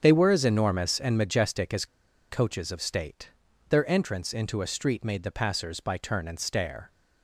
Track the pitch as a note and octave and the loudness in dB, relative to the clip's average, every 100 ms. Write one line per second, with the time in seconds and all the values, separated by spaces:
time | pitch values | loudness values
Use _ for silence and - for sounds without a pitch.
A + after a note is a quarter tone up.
0 | D#3 D#3 F#3 F#3+ C3 G#2+ G#2+ F#2 F2 - | 8 8 6 6 4 4 2 2 -2 -2
1 | C3 A2 G2 A#2+ G#2+ - F#2 G#2 - _ | 0 0 2 2 2 0 -4 -4 -6 _
2 | _ _ _ - A#2 - - F2 - F#2+ | _ _ _ -2 -2 -2 -8 -8 -6 -6
3 | D2+ - - _ _ _ _ D3+ C#3+ F#3 | -6 -14 -20 _ _ _ _ 2 4 0
4 | - F#2+ - A2+ A2 G#2+ F2+ - C#3+ A#2+ | 0 -6 -6 -6 -4 -4 -4 -4 -2 -2
5 | A2+ G2+ F#2+ - G#2+ F#2+ E2 E2 - F#2 | -4 -4 -6 -4 -4 -4 -8 -8 -6 -6
6 | - G2+ D#2+ E2 - A2 E2 C2 - _ | -4 -4 -4 -8 -4 -4 -4 -8 -16 _
7 | _ _ | _ _